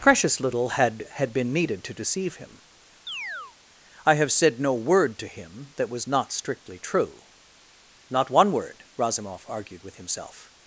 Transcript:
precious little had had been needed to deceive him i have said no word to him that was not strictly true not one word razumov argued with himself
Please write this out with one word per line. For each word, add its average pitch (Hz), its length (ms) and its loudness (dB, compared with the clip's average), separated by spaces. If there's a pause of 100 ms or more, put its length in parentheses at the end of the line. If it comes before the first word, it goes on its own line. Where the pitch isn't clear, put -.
precious 247 380 6
little 123 300 0
had 113 420 0
had 131 200 -4
been 123 220 0
needed 143 300 -2
to - 100 -12
deceive - 440 -4
him 123 260 -18 (1400)
i 156 80 6
have 147 180 2
said 143 260 4
no 139 140 0
word 127 460 2
to 104 80 -10
him 104 500 -16
that 117 140 -2
was 120 160 -6
not 131 260 0
strictly - 460 -8
true - 460 -2 (840)
not 131 220 0
one 180 220 8
word 104 300 -4 (140)
razumov 104 500 -4
argued 101 360 -10
with 95 140 -16
himself - 540 -10 (160)